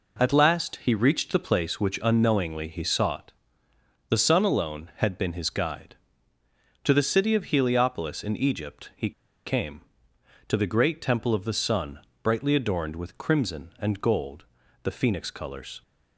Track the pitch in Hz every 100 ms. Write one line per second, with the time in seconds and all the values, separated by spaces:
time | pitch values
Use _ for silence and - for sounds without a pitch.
0 | _ - 127 143 151 170 - - - 107
1 | 123 156 - 180 - 95 82 - 98 -
2 | 117 113 113 107 85 78 80 85 80 -
3 | 95 73 - _ _ _ _ _ _ _
4 | _ 113 - 170 208 123 80 76 87 -
5 | 107 92 90 85 82 - 85 73 - -
6 | _ _ _ _ _ _ _ _ - 139
7 | 135 190 208 214 - 143 127 123 127 -
8 | 80 - 104 107 139 120 73 - - _
9 | 107 - _ _ - 127 80 73 _ _
10 | _ _ _ _ _ 104 101 110 147 156
11 | - 120 123 107 104 107 - 104 73 71
12 | _ _ 110 117 143 143 110 90 78 82
13 | 87 _ - 156 107 78 78 _ 104 101
14 | 117 98 69 76 - _ _ _ - -
15 | 127 90 - - 73 67 - - _ _
16 | _